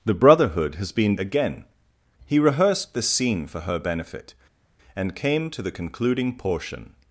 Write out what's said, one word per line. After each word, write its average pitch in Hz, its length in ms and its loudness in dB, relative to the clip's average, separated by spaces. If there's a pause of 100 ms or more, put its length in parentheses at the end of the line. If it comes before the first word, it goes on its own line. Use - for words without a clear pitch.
"The 107 120 0
brotherhood 90 600 6
has 92 160 -6
been 104 280 2
again." 95 460 -4 (600)
He 147 140 2
rehearsed 156 560 2
the 117 80 -4
scene 104 440 -2
for 80 140 -10
her 87 180 -4
benefit, 82 540 -8 (640)
and 95 180 -4
came 156 360 -2
to 147 120 -10
the 92 120 -4
concluding 123 640 -4
portion. 76 580 -6 (160)